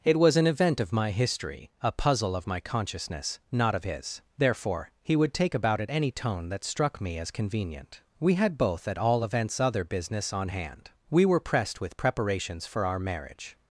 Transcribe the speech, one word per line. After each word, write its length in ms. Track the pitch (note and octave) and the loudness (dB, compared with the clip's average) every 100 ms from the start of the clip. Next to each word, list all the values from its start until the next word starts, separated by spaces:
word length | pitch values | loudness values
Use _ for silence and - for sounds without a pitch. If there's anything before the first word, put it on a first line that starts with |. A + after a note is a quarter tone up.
It 140 | D#3+ D#3+ | 4 6
was 180 | E3 | 6
an 120 | E3 E3 | 8 4
event 320 | D3 F3+ C3+ | 4 2 2
of 120 | G#2 | 0
my 200 | A2+ G#2+ | 0 0
history, 580 | G2 B2 - D2+ - - _ | 2 0 0 -8 -10 -16 _
a 80 | A#2 | -2
puzzle 440 | - D3 B2+ G#2 | 2 2 2 0
of 120 | F#2 G2 | -2 -2
my 120 | F2+ | -4
consciousness, 800 | - A#2 G2+ - - D2+ - - _ | -2 -4 -2 -6 -8 -8 -8 -10 _
not 240 | A#2+ A#2 | 0 0
of 80 | G2 | 0
his; 400 | F#2+ D2 - - _ | -4 -6 -8 -14 _
therefore 540 | - C3+ A2+ G#2+ E2+ - _ | 2 2 2 -2 -4 -6 _
he 120 | - | 0
would 160 | D#3 D3+ | 2 2
take 220 | - F3+ | 2 0
about 260 | B2+ A2 G#2+ | 2 0 0
it 120 | G#2+ | -2
any 180 | D3+ C#3+ | -2 -2
tone 400 | - A#2+ F#2 E2+ | -2 -4 -2 -4
that 140 | G2 | -6
struck 360 | - - D3 - | -6 -2 -2 -2
me 200 | F#2+ E2 | -6 -4
as 100 | E2 | -6
convenient. 720 | - G#2 A2 F#2 D2 C2+ - _ _ | -4 -2 -2 -4 -8 -14 -20 _ _
We 140 | E3 | 2
had 240 | F3+ G#3+ D3 | 4 2 2
both 300 | A2+ E2+ - | 0 0 -4
at 100 | F#2 | 0
all 260 | A2+ A#2+ | 2 2
events 360 | A2+ A#2+ A2 - | 2 0 0 0
other 240 | C3 A2 | 0 0
business 500 | E2+ F#2+ E2+ G#2+ - | -2 -4 -2 -4 -4
on 160 | G2 F#2+ | -4 -4
hand; 440 | F#2+ D#2+ - - _ _ | -4 -8 -12 -20 _ _
we 140 | D#3 | 4
were 160 | F#3+ E3+ | 6 4
pressed 400 | - C#3 G#2 - | 2 0 0 -6
with 160 | F#2 - | -8 -2
preparations 680 | C3 B2+ G2+ G2 - E2+ | -2 0 -2 -2 -4 -10
for 220 | - A2 F#2+ | -6 -2 -2
our 140 | F#2 | -2
marriage. 560 | F#2+ E2+ C#2 - - - _ | -4 -6 -10 -16 -18 -18 _